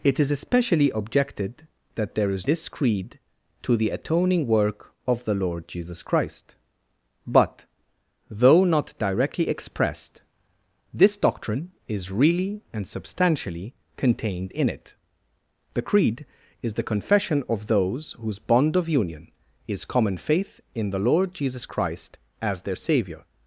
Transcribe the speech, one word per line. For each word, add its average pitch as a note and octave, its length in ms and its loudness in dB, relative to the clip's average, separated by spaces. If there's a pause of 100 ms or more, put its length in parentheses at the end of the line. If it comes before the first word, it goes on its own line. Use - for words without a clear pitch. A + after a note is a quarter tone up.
It C#3 160 2
is C#3+ 120 2
especially D#3 600 2
objected A2 760 -4 (280)
that G#2+ 200 -4
there G2+ 160 0
is F#2+ 180 -2
this E3 240 -2
Creed G#2 500 -2 (440)
to A#2+ 140 2
the G#2+ 120 0
atoning E3+ 580 0
work G#2+ 460 0 (140)
of A#2+ 180 0
the G#2+ 100 0
Lord F2 320 -2
Jesus F2 360 -8
Christ. - 520 -4 (720)
But, B2 380 2 (640)
though B2+ 360 6
not D#3+ 340 0
directly A2+ 500 -2
expressed, - 760 -4 (680)
this E3+ 240 4
doctrine C#3 540 -2 (180)
is F#2+ 220 -4
really F3 520 0 (100)
and G#2 140 -4
substantially G2+ 880 -2 (220)
contained G#2 560 -2
in C#3+ 180 0
it. - 260 -10 (800)
The A#2+ 80 0
Creed D3+ 420 2 (360)
is A2 120 -4
the A2+ 100 -2
confession C#3+ 680 0
of G#2 180 -2
those G#2+ 520 0
whose A2 200 -4
bond D3 360 2
of E3+ 140 0
union F2 420 -2 (360)
is G2 180 -4
common G#2+ 320 0
faith E3+ 420 -2 (160)
in G#2+ 160 -2
the F#2+ 80 -2
Lord F3 360 2
Jesus C3 300 -4
Christ - 540 -6 (220)
as G2+ 220 -2
their F#2+ 120 -4
Saviour. F#2+ 480 -2 (240)